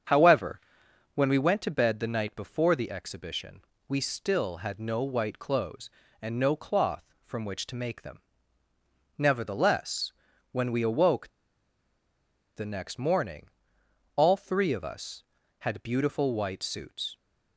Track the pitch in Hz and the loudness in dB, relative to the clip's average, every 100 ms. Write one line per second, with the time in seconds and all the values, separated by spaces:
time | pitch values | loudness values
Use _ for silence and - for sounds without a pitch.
0 | - 143 170 143 92 - _ _ _ _ | 4 8 8 8 4 -10 _ _ _ _
1 | _ - 135 135 147 208 - 147 117 110 | _ 0 4 4 4 0 -2 2 2 2
2 | 117 117 107 - 101 - 165 151 117 95 | -2 -2 -4 -6 -8 2 2 2 -2 -6
3 | - 90 85 - - 95 _ _ _ 139 | -10 -10 -8 -8 -10 -20 _ _ _ -4
4 | - - - 190 101 85 101 95 113 117 | -4 -4 -2 0 -2 -4 -8 -6 -4 -2
5 | 135 123 107 - - 135 90 - - _ | -2 0 -2 -6 -2 -2 -2 -10 -18 _
6 | _ _ 113 117 135 151 - 202 117 80 | _ _ -6 0 0 0 0 0 0 -2
7 | _ _ _ 117 107 95 - 123 123 - | _ _ _ -6 -6 -6 -8 -6 -6 -8
8 | - 64 _ _ _ _ _ _ _ _ | -14 -16 _ _ _ _ _ _ _ _
9 | _ - 143 123 107 101 185 143 - - | _ 0 0 0 -4 0 2 2 -4 -8
10 | - _ _ _ _ 123 123 117 113 117 | -8 _ _ _ _ -4 0 0 0 2
11 | 180 127 - _ _ _ _ _ _ _ | 2 2 -4 _ _ _ _ _ _ _
12 | _ _ _ _ _ - 104 98 85 - | _ _ _ _ _ -10 -6 -6 -8 -4
13 | 135 180 110 76 - _ _ _ _ _ | 0 0 -2 -10 -18 _ _ _ _ _
14 | _ - 160 196 - 190 190 107 78 - | _ 4 4 4 0 0 0 0 -4 -8
15 | - - _ _ _ _ 123 104 - 123 | -12 -14 _ _ _ _ -6 -4 -2 0
16 | 143 - 139 110 98 92 - - 71 - | 0 2 0 0 -2 -4 -6 -8 -10 -8
17 | - - _ _ _ | -10 -10 _ _ _